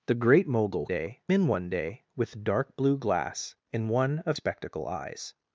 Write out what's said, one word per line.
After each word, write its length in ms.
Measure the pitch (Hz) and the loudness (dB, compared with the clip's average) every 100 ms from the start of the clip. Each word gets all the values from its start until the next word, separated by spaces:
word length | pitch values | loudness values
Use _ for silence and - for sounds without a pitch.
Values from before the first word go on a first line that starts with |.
| - | -2
The 80 | |
Great 320 | 120 117 151 190 | 2 6 6 6
Mogul 400 | 117 107 92 76 | 0 2 0 -2
day 340 | 87 82 - - | -4 -4 -8 0
in 160 | 196 165 | 2 4
one 220 | 95 90 | 2 0
day 340 | 90 78 110 _ - | -4 -4 -8 _ -4
with 260 | 113 107 | -4 -2
dark 320 | 104 101 139 | 0 0 -2
blue 220 | - 135 139 | 0 0 2
glass 580 | 113 87 69 - - - _ | 0 0 -2 -8 -12 -16 _
in 160 | 113 110 | -4 0
one 320 | 120 131 151 | 0 0 0
of 140 | 165 | -4
spectacle 540 | 147 - - - - 67 | -2 -4 -4 -8 -6 -6
eyes. 480 | 87 67 - - _ _ | -6 -8 -12 -16 _ _